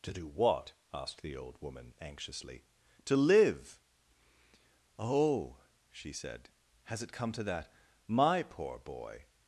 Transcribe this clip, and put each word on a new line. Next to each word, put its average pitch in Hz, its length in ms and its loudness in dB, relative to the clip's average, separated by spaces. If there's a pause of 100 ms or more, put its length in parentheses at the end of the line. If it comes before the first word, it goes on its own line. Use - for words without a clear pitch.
"To - 100 -8
do 87 120 -6
what?" 78 480 2 (200)
asked - 280 -10
the 73 160 -8
old 64 240 -14
woman, 64 380 -12
anxiously. 71 640 -12 (420)
"To 135 100 4
live...." 139 640 6 (1160)
"Oh!" 120 600 2 (320)
she - 220 -12
said. 65 380 -10 (360)
"Has 113 160 -8
it 117 100 -10
come 117 220 -4
to 110 100 -6
that, 87 280 -4 (360)
my 147 360 4
poor 65 360 -8
boy? 57 460 -12 (220)